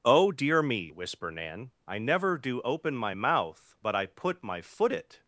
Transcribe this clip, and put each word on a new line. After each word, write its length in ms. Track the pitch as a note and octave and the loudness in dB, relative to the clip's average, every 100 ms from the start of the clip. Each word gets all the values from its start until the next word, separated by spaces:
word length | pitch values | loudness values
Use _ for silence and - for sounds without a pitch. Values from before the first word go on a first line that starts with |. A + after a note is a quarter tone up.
"Oh, 280 | A#2+ D3 G3 | 8 8 6
dear 320 | C#3+ C#3+ D#3+ | 2 2 4
me!" 280 | D3+ A2 E2 | 2 -2 -4
whisper 400 | D#2+ F2+ - F2 | -10 -10 -8 -8
Nan. 420 | D#2+ D#2+ E2+ B2+ _ | -8 -10 -10 -14 _
"I 140 | - G2+ | -10 -6
never 380 | A#2 F3+ F#3+ E3 | 0 0 0 -2
do 240 | B2+ B2 | -4 -4
open 340 | A#2+ D#3+ D#3+ | -2 -2 -4
my 200 | C3 G#2+ | -2 -4
mouth 640 | F#2+ A#2+ D#3+ E2+ - _ _ | -2 0 0 -2 -8 _ _
but 140 | A2 | -2
I 140 | G2+ G2 | -2 -4
put 340 | - F3+ F3 | -4 -4 -4
my 180 | G#2+ F2+ | -8 -8
foot 320 | - - A#3+ | -10 -2 -2
it!" 300 | F#2+ - - | -2 -8 -20